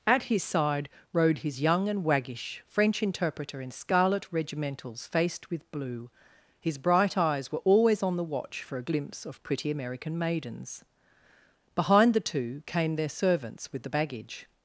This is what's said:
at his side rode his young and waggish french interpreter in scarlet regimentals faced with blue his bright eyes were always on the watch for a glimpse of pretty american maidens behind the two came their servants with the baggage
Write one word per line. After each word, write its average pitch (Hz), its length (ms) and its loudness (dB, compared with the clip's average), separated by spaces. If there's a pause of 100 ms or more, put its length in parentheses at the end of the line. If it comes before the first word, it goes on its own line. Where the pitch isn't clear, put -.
at 254 160 4
his 214 200 0
side 147 460 0 (240)
rode 165 260 4
his 139 220 -4
young 170 260 2
and 202 160 -2
waggish 139 640 -2
french 214 380 2
interpreter 160 580 -4
in 127 100 -10
scarlet 190 600 2
regimentals 147 760 -6
faced - 440 -2
with 160 220 -6
blue 123 380 -8 (500)
his 147 200 -4
bright 180 380 2
eyes 151 340 0
were - 80 -4
always 214 460 4
on 180 140 0
the 175 80 -2
watch 147 380 -6
for - 160 -8
a 123 60 -6
glimpse 143 440 -4
of - 180 -12
pretty 147 260 -2
american 147 480 -4
maidens 139 680 -4 (920)
behind 202 380 6
the 214 60 4
two 131 460 -4
came 160 300 0
their 151 140 -2
servants 151 600 0
with 123 120 -8
the 127 60 -8
baggage 139 580 -4 (160)